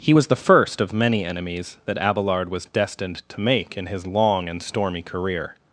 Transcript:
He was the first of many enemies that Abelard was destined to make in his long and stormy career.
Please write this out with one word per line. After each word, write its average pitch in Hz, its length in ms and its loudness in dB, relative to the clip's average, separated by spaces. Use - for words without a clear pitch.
He 151 140 6
was 151 160 6
the 127 80 4
first 156 420 4
of 98 140 -2
many 110 320 2
enemies 87 600 -6
that 101 120 -4
Abelard 98 520 0
was 90 180 -6
destined 98 600 -4
to - 140 -12
make 117 360 0
in 92 100 -8
his 92 200 -8
long 98 400 2
and 85 160 -8
stormy 90 400 -4
career. 90 540 -6